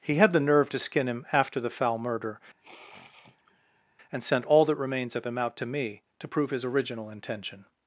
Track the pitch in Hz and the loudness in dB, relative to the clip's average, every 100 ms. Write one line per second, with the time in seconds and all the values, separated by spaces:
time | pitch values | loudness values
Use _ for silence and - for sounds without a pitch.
0 | - 147 208 170 143 147 139 131 - 151 | 0 6 6 6 6 6 4 0 0 0
1 | 127 120 - 143 135 135 117 - 123 113 | -2 -4 0 0 2 -2 -6 -2 -2 0
2 | 120 113 110 107 - - - - - - | -4 -4 -6 -10 -20 -20 -20 -20 -20 -20
3 | - - - _ _ _ _ _ _ _ | -20 -20 -20 _ _ _ _ _ _ _
4 | - 131 - 131 123 151 156 143 135 131 | -12 -6 0 0 6 6 6 0 -2 -4
5 | 123 120 123 123 120 - 123 143 120 104 | -4 -6 -6 -4 -4 -4 -6 -4 -6 -8
6 | _ _ - 156 139 135 123 135 131 117 | _ _ -6 -4 -2 -4 -2 -2 -2 -8
7 | 107 107 - 107 - 98 98 _ | -10 -12 -8 -8 -8 -14 -20 _